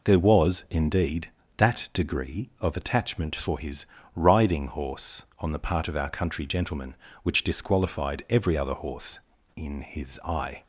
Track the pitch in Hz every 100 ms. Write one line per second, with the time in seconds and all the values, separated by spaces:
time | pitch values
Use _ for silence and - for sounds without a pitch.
0 | - 95 98 104 80 87 - 82 78 95
1 | 78 82 - _ _ - 110 - - -
2 | 76 73 65 80 127 _ 87 85 - 123
3 | - - 78 - - 76 73 71 - -
4 | - - 85 104 107 80 67 76 69 67
5 | - - - _ 80 76 - 85 82 76
6 | 69 - 85 - 71 90 87 76 65 -
7 | - - - - - - - 95 90 -
8 | 71 71 - 120 95 76 67 65 73 62
9 | - - _ _ _ - 76 71 - 78
10 | 67 - - 80 65 -